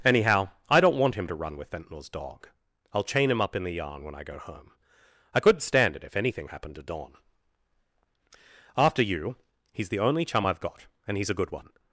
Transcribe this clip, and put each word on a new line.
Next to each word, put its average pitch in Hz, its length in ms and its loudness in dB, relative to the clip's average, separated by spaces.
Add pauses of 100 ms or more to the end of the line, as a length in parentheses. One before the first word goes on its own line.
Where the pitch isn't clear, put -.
Anyhow, 110 460 4 (200)
I 160 120 6
don't 175 160 4
want 131 180 2
him 95 120 -4
to 87 80 -6
run 76 220 -8
with 73 120 -10
Ventnor's 80 400 -12
dog. 69 400 -10 (420)
I'll 104 120 0
chain 139 260 0
him 120 120 2
up 98 140 -2
in 98 80 -2
the 90 80 -4
yarn 73 320 -8
when 76 120 -12
I 73 80 -12
go 71 160 -14
home. - 320 -16 (640)
I 131 60 4
couldn't 190 220 4
stand 110 340 2
it - 80 -14
if 71 140 -6
anything 101 300 -2
happened 76 280 -14
to 76 80 -14
Don. 76 300 -8 (1600)
After 143 260 4
you, 95 340 -2 (360)
he's 101 180 -6
the 104 100 -2
only 147 260 2
chum 101 220 0
I've 92 160 0
got - 260 -8 (200)
and 104 100 -4
he's 98 120 -2
a 101 60 -2
good 90 160 -2
one." 76 200 -12 (220)